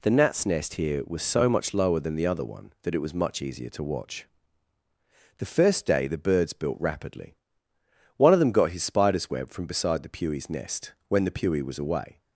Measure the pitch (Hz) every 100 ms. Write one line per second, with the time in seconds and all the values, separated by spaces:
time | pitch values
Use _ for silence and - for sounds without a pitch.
0 | 110 123 147 - 104 80 - - 78 71
1 | - 80 - 120 123 117 - 98 92 82
2 | 78 78 87 85 58 50 50 _ - 80
3 | 76 87 85 - 69 62 60 - 73 69
4 | - - - _ _ _ _ _ _ _
5 | _ _ _ _ - - 190 190 - 71
6 | 69 80 98 92 85 - 73 - 80 78
7 | - - 50 _ _ _ _ _ _ _
8 | _ _ 143 185 143 104 82 87 - 101
9 | 101 92 - 65 65 - 82 - 87 80
10 | 76 - 82 71 - 78 - - - _
11 | _ 101 92 - 98 78 65 69 73 82
12 | - _ _